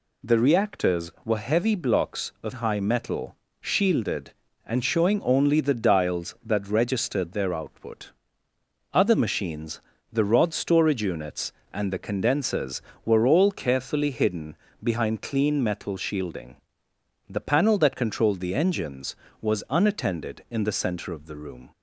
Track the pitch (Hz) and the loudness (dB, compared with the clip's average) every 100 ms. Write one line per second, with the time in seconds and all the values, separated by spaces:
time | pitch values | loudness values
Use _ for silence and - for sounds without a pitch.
0 | _ _ 113 117 127 175 208 - 101 87 | _ _ 2 4 6 4 2 0 2 2
1 | 85 _ 113 110 107 160 208 202 127 101 | -2 _ -2 -2 0 0 2 0 2 2
2 | 80 - - _ 110 117 113 104 101 120 | 0 -6 -12 _ -10 -4 -2 0 0 -2
3 | - 80 64 _ _ _ - - 196 151 | -2 -6 -6 _ _ _ -6 0 2 2
4 | 92 76 71 _ _ _ - 127 123 165 | 0 -4 -8 _ _ _ -4 -2 0 0
5 | 175 208 - 131 143 151 139 120 110 95 | 2 2 2 2 4 2 2 2 4 4
6 | 90 87 85 - 110 104 98 107 120 127 | 4 -2 -6 -14 -2 -2 2 0 2 -2
7 | - 101 87 101 98 82 78 _ 73 - | -2 -2 -2 -2 -2 -2 -6 _ -14 -14
8 | - _ _ _ _ _ _ _ _ 151 | -18 _ _ _ _ _ _ _ _ 2
9 | 202 202 113 - 92 78 80 - _ _ | 4 4 2 -2 -4 -6 -8 -12 _ _
10 | _ 110 101 117 165 - - 165 156 127 | _ 0 2 4 2 -2 2 4 4 2
11 | 104 82 76 - - _ _ 101 101 92 | -2 -2 -6 -8 -10 _ _ -4 -2 -2
12 | - 101 104 143 - 85 67 65 - - | -4 0 0 0 -2 -4 -4 -8 -14 -10
13 | - 113 120 170 196 - 127 127 - 147 | 2 4 6 4 4 0 -2 -2 -2 -2
14 | 147 127 113 90 78 - _ _ 110 113 | -2 0 0 0 -8 -12 _ _ -2 0
15 | 110 110 - 139 143 147 113 104 - 95 | 0 -2 -2 0 2 2 0 -2 -4 -6
16 | - 98 90 73 60 64 _ _ _ _ | -4 -4 -4 -8 -14 -20 _ _ _ _
17 | _ _ _ 98 - 147 208 208 151 - | _ _ _ -8 0 2 4 4 2 2
18 | 113 - 110 95 90 101 180 120 78 67 | -4 2 2 2 -2 0 0 0 -4 -6
19 | 67 - - _ 107 107 - 147 208 202 | -12 -14 -20 _ -2 -2 0 2 2 2
20 | 113 85 73 71 - 117 104 - 95 90 | -2 -2 -6 -10 -6 -2 -2 0 -2 -4
21 | - 80 76 76 73 64 64 _ | -6 -8 -8 -10 -10 -12 -18 _